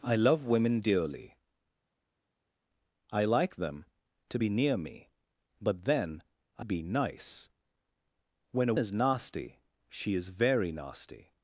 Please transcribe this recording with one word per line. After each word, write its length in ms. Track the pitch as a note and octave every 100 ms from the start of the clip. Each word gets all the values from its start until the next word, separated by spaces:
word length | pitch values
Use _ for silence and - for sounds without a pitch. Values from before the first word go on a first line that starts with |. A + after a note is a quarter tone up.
I 120 | -
love 300 | A2+ A#2 D#3 B2+
women 320 | A#2 A#2 A#2
dearly; 580 | G#2+ F#2+ D#2+ C2 A1+ _ _ _ _ _ _ _ _ _ _ _ _ _ _ _ _ _ _
I 140 | G#2+
like 320 | G#2+ A#2+ F3+ -
them 300 | E2 D2 - _ _ _ _
to 100 | A#2+
be 140 | A2
near 260 | G#2 C#3+ A2+
me; 340 | D2+ - - _ _ _ _ _
but 220 | G#2+ F#2
then 400 | F#2+ D3 E2+ D#2 _ _ _ -
I 80 |
be 200 | A2 F2
nice. 680 | E2 B2 A#2 - - - - _ _ _ _ _ _ _ _ _ _
When 180 | B2+ B2
a 40 | A2
is 140 | G#2+
nasty, 680 | G#2 C3 B2+ - D#2+ B1 - _ _ _
she 260 | - G#2+
is 160 | F#2+ F2+
very 420 | F#2 A#2+ B2+ F2+
nasty." 600 | D#2 C#2 - - A1+ - _